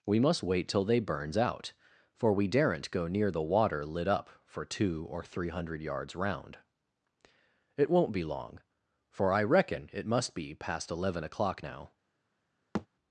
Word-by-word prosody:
We 105 +2 +4
must 155 +7 +4
wait 90 -1 +1
till 100 -2 +2
they 120 +2 +5
burns 75 -8 -3
out, - - 0 0.4
for 110 - +3
we 100 0 +2
daren't 90 - +2
go 85 -3 -1
near 100 +4 +2
the 85 - -2
water 75 -1 +2
lit 85 +3 -4
up - - +1 0.2
for - - -8
two 85 -6 -1
or 85 -1 -7
three 85 -1 -5
hundred 85 -2 -6
yards 80 - -6
round. - - -4 1.2
It 145 - +4
won't 175 -6 +5
be 95 -5 -2
long, 80 - -8 0.5
for 95 -1 +2
I 105 +2 +4
reckon 105 - +3
it - - -6
must - - +1
be - - -8
past - - -5
eleven 85 0 -2
o'clock 75 - -3
now." - - -12
90 Hz, 170 wpm, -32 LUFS, 85-105 Hz, 1.2 s, they